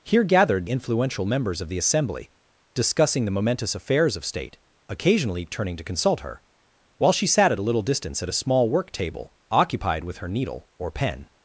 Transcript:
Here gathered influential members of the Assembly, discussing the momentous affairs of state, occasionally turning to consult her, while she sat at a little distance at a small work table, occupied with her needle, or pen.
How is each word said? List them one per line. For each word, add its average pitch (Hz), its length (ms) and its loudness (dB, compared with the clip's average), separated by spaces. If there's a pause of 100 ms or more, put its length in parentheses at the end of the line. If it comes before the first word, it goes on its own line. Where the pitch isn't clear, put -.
Here 226 200 4
gathered 160 460 6
influential 120 560 0
members 104 360 -2
of 82 80 -6
the 90 80 -4
Assembly, 90 540 -2 (440)
discussing 135 500 2
the 104 60 -2
momentous 107 440 -2
affairs 139 400 0
of 80 100 -10
state, - 320 -10 (320)
occasionally 107 560 0
turning 90 320 -6
to 80 60 -12
consult 151 380 -2
her, 64 220 -12 (540)
while 160 160 4
she - 140 0
sat 190 240 4
at 101 80 0
a 98 40 -4
little 113 200 0
distance 98 400 -4
at 85 60 -4
a - 140 -4
small 127 260 2
work 175 220 -2
table, - 420 -8 (180)
occupied 107 540 0
with 87 140 -8
her 90 100 -8
needle, 92 400 -6 (100)
or 113 120 -6
pen. 73 380 -6 (160)